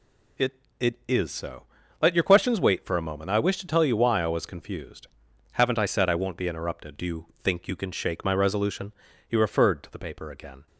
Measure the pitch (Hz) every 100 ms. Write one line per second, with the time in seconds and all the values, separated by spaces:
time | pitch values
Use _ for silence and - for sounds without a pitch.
0 | _ _ _ - 127 _ _ _ 120 -
1 | - 123 82 - 73 64 - _ _ _
2 | 175 170 - 196 247 220 127 95 - 90
3 | 80 76 82 107 151 190 180 160 151 107
4 | 120 101 82 82 - 90 - 87 64 -
5 | - _ _ _ _ - 120 113 101 -
6 | 90 87 95 85 87 82 85 - 78 71
7 | 87 82 - _ - 87 - 92 95 -
8 | 90 85 95 95 98 101 101 - 101 _
9 | - - _ 113 110 - 113 78 - -
10 | 85 76 78 69 71 67 73